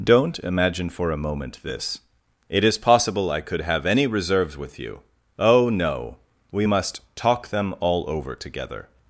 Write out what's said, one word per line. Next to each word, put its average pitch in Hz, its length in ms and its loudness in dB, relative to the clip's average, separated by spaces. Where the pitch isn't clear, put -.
Don't 127 360 4
imagine 90 500 0
for 85 220 -2
a 78 60 -2
moment 73 460 -6
this - 360 -8
it 98 140 2
is 107 140 4
possible 104 520 2
I 76 120 -2
could 85 200 -4
have 80 240 -2
any 123 220 2
reserves 92 500 0
with 69 220 -12
you! 55 220 -10
Oh 120 320 6
no! 76 480 -2
we 104 140 0
must 101 360 0
talk 120 320 0
them 101 320 -2
all 87 280 2
over 69 280 -6
together." 60 520 -12